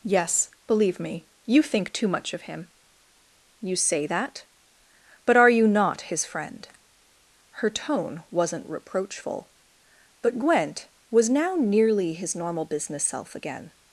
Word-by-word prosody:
Yes 190 -6 +2 0.2
believe 215 -5 +2
me, 170 - -9 0.2
you 270 +7 +6
think 230 -11 -2
too 225 - 0
much 185 - -3
of - - -9
him!" - - -13 0.9
"You 185 -4 -5
say 150 -4 +2
that? 270 - -4 0.8
But 245 -1 +5
are 245 0 +10
you 225 -2 +5
not 210 -1 +2
his - - -2
friend?" - - -10 0.8
Her 220 -4 -2
tone 235 - -4
wasn't 170 -1 -2
reproachful. 190 +5 -7 0.7
But 240 +1 0
Gwent 325 +6 0 0.2
was 230 0 +5
now 330 +8 +1
nearly 215 - +3
his 175 0 -4
normal 170 -2 -5
business 150 -1 -5
self - - -2
again. - - -11
210 Hz, 140 wpm, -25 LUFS, 175-240 Hz, 0.9 s, are